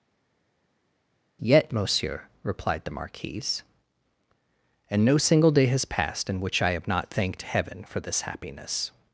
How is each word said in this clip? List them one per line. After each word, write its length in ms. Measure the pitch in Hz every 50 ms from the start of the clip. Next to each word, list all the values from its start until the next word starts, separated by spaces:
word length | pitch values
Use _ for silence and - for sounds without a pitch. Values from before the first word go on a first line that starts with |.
| _ _ _ _ _ _ _ _ _ _ _ _ _ _ _ _ _ _ _ _ _ _ _ _ _ _ _ _
"Yet, 300 | 120 110 135 156 - -
monsieur," 520 | 131 110 98 - - - - 76 71 - - _ _ _
replied 420 | - 107 92 - - - 82 80 _
the 60 | -
marquise, 720 | 76 73 76 - - - - 65 69 101 - - - - - _ _ _ _ _ _ _ _ _ _ _ _ _ _ _ _ _ _ _ _ _ _ _ _ _
"and 160 | 104 104 107
no 100 | 123 143
single 340 | 151 - - 165 156 160 160
day 180 | 147 143 135 127
has 180 | 131 131 -
passed 420 | _ - - 82 76 - - - -
in 100 | 98 92
which 220 | 95 90 - -
I 120 | - 90
have 140 | 90 82 -
not 220 | - 95 90 - _
thanked 320 | - - 98 92 - -
Heaven 440 | - - - 101 90 - - 92 -
for 140 | - - 95
this 220 | - 87 - - - -
happiness." 640 | 85 - - 76 69 - - - - - - - _ _ _ _